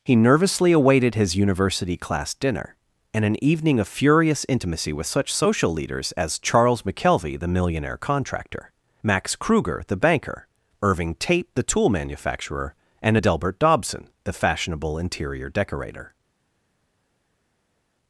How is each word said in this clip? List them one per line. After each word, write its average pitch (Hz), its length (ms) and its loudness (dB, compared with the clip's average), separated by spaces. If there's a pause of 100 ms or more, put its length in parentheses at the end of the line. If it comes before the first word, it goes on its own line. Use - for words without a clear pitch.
He 131 120 4
nervously 156 560 4
awaited 131 440 4
his 101 200 0
university 95 600 0
class 76 380 -6
dinner 123 420 -4 (380)
and 110 120 0
an 107 180 0
evening 156 360 2
of 101 80 0
furious 151 600 2
intimacy 85 460 -2
with 73 120 -6
such - 280 -2
social 196 380 0
leaders 67 420 -6
as 82 260 -4
Charles 120 440 2
McKelvey 85 540 0
the 85 100 -6
millionaire 85 500 -2
contractor, - 760 -6 (320)
Max 101 320 0
Kruger 127 520 0
the 101 100 -2
banker, - 500 0 (340)
Irving 87 340 0
Tate - 380 -2
the 120 100 -2
tool 214 260 2
manufacturer, 71 840 -4 (300)
and 110 140 2
Adelbert 95 440 0
Dobson - 500 0 (160)
the - 100 -6
fashionable 80 640 -4
interior 69 500 -6
decorator. 69 680 -6 (1900)